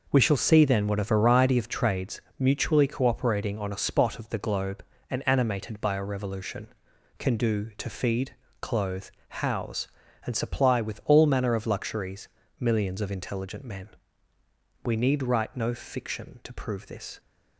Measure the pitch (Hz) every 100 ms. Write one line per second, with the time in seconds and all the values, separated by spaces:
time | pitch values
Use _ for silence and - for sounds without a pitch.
0 | _ 139 - 143 - 160 139 113 104 104
1 | 101 107 113 123 131 123 113 - 117 95
2 | 92 - _ _ 131 139 - 151 143 -
3 | 127 113 123 104 104 107 104 101 - -
4 | 120 - 107 104 110 101 98 98 - _
5 | _ 135 135 131 117 98 - 107 104 98
6 | 98 101 101 95 - 107 107 _ _ _
7 | _ _ 139 117 113 104 110 - 113 -
8 | 123 117 131 - _ _ - 113 95 92
9 | - _ _ - 139 104 98 - - _
10 | _ _ - 113 - - 131 123 110 -
11 | - 151 151 131 123 113 107 98 - 110
12 | 95 95 - _ _ _ 120 110 98 92
13 | 98 98 - 98 95 - 135 95 98 -
14 | _ _ _ _ _ _ _ _ 123 113
15 | 123 143 127 120 107 120 117 117 - -
16 | - - - - - - - 98 - 95
17 | - - _ _ _